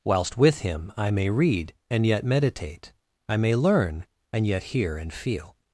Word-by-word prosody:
Whilst 95 -1 0
with 150 +3 +6
him 85 0 -6
I 105 -1 -1
may 100 -1 0
read 110 - +1 0.2
and 115 -2 +1
yet 110 -2 +2
meditate. 130 - -1 0.4
I 110 - 0
may 110 +1 +3
learn 120 - +2 0.3
and 110 -1 0
yet 95 -2 -1
hear 110 - -2
and 80 +1 -9
feel. - - -6
105 Hz, 180 wpm, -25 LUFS, 90-125 Hz, 0.4 s, with